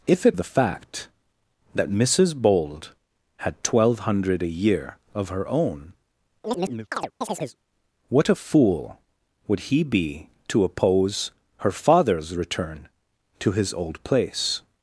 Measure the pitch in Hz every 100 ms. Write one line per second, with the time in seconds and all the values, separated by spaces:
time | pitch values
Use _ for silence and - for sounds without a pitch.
0 | - 180 247 87 85 - 117 - - -
1 | - _ _ _ _ _ _ 101 82 101
2 | 127 - 185 147 110 95 76 76 - _
3 | _ _ _ _ - 80 - 117 113 113
4 | 101 101 95 92 87 82 104 87 67 -
5 | _ 104 92 92 - 139 147 73 76 -
6 | _ _ _ _ 220 233 165 117 110 247
7 | - _ 214 190 139 - _ _ _ _
8 | _ 127 165 180 - 160 110 80 60 -
9 | _ _ _ _ - 101 - 139 151 107
10 | 78 73 - _ - 117 92 - 101 95
11 | 95 101 - _ _ _ 127 - - 170
12 | 135 82 78 87 85 - 85 76 73 _
13 | _ _ _ _ 113 95 95 - 85 80
14 | - 131 92 - - - _ _